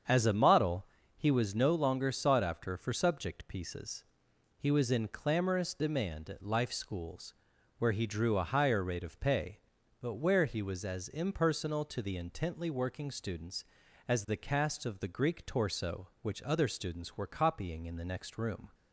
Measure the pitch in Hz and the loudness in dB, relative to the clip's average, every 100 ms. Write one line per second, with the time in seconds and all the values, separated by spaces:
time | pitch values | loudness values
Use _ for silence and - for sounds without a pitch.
0 | - 127 110 101 143 185 95 87 - _ | 4 6 6 6 8 8 6 0 -6 _
1 | _ _ 147 127 104 104 139 170 139 131 | _ _ 2 4 2 2 2 4 2 2
2 | 135 - 147 131 90 82 - 90 - - | -2 0 4 4 4 -2 -6 -4 -4 2
3 | 175 147 - - - 98 85 - - - | 0 0 -8 -8 -10 -8 -8 -8 -10 -12
4 | _ _ _ _ _ _ 143 147 123 123 | _ _ _ _ _ _ 2 2 4 0
5 | 110 - 147 165 185 185 175 - 156 147 | 0 -4 0 2 2 0 -2 -2 -2 0
6 | 98 78 80 95 101 113 123 - - 98 | -2 -4 -8 -10 -2 0 0 -4 -6 -6
7 | 82 87 - _ _ _ _ _ 120 101 | -6 -10 -16 _ _ _ _ _ 0 2
8 | 113 104 117 101 87 135 143 107 90 87 | -2 0 2 2 2 2 2 2 0 -2
9 | 87 - 139 120 80 101 _ _ _ _ | -6 -4 0 0 -2 -12 _ _ _ _
10 | 123 104 165 196 139 113 98 92 98 92 | -8 -2 2 4 2 0 -2 -4 -4 -4
11 | 92 151 185 196 165 151 151 151 151 - | -6 -4 -4 2 2 2 -2 -4 -2 -4
12 | 98 90 87 - 170 160 170 131 127 - | -4 -4 -6 -4 -4 -2 -4 -2 -2 -2
13 | 147 - - 85 85 - - _ - - | -8 -6 -6 -6 -6 -10 -12 _ -20 -16
14 | - 123 101 104 - 143 151 - 120 101 | 0 0 0 -4 0 0 0 -2 -6 -6
15 | 90 - 143 175 - 127 104 - 90 87 | -6 0 0 0 -4 0 0 0 -4 -4
16 | 95 _ 110 - - 160 139 - 92 85 | -10 _ -6 -6 -2 2 2 0 -6 -6
17 | 85 - 101 - 156 - 92 80 82 85 | -10 -8 -8 0 0 0 -6 -6 -6 -6
18 | 87 92 - - 113 95 104 _ _ | -4 -6 -6 -4 -4 -4 -12 _ _